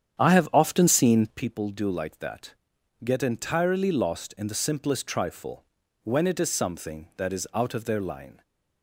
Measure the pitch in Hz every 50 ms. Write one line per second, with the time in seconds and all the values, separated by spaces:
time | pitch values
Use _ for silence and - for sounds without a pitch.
0 | _ _ _ - 120 156 185 185 151 - - 143 156 - - - 180 165 - -
1 | 139 120 113 113 110 107 _ - 131 117 _ - 104 104 98 104 104 101 90 82
2 | 78 78 - _ 80 65 53 - - - _ _ _ _ _ _ _ _ _ _
3 | 117 117 127 123 143 127 117 - - - 151 165 175 180 185 190 196 196 175 127
4 | 98 85 82 - - - - - 104 107 104 - - - 151 143 - 143 135 -
5 | - - - 120 95 85 - - - 65 60 - _ _ _ _ _ _ _ _
6 | _ 110 120 147 175 185 175 - 170 - - - - 92 85 85 - 82 78 78
7 | 80 _ _ - 95 92 95 92 87 - - 107 123 120 - 117 110 - 110 104
8 | 98 85 73 67 69 67 - _ _ _ _ _ _ _ _ _